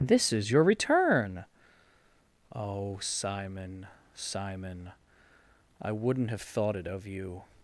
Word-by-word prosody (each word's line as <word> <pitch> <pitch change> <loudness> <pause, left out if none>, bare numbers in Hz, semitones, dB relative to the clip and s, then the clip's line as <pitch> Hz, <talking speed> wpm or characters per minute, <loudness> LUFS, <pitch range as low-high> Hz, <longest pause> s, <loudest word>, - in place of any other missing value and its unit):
this 240 - +6
is 105 -2 0
your 145 +6 +7
return! 200 - +4 1.1
Oh, 100 -1 -6
Simon, 95 -1 -5 0.3
Simon, 95 -2 -7 0.9
I 105 - -4
wouldn't 120 +2 0
have 110 -3 -6
thought 105 -2 -1
it 95 -3 -8
of 95 +3 -8
you 95 -1 -10
100 Hz, 110 wpm, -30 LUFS, 95-115 Hz, 1.1 s, your